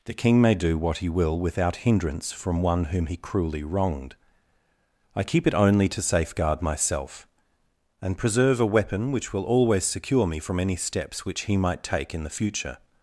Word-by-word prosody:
The 115 - -8
king 120 +1 +5
may 115 -2 +6
do 80 -4 0
what 80 0 -2
he 90 - -4
will 85 -1 0
without 90 0 -1
hindrance 100 - 0
from 85 -1 -3
one 90 -1 +1
whom 85 0 -3
he 90 +1 -6
cruelly 80 -4 -4
wronged. 75 -5 -3 1.0
I 100 - -1
keep 165 - 0
it 160 - +4
only 100 -1 +5
to - - -5
safeguard 75 +1 0
myself, 75 -4 -2 0.7
and 95 0 -4
preserve 125 +2 +3
a 115 - +5
weapon 105 +3 0
which 125 -5 -4
will 100 -1 -2
always 115 -5 +3
secure 125 -6 +1
me 80 -2 -4
from 90 +3 -4
any 95 0 -1
steps - - -4
which - - -4
he 100 - -1
might 90 -2 -1
take - - -4
in 80 - -6
the 75 - -8
future. 105 -2 -4
95 Hz, 190 wpm, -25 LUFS, 85-110 Hz, 1.0 s, may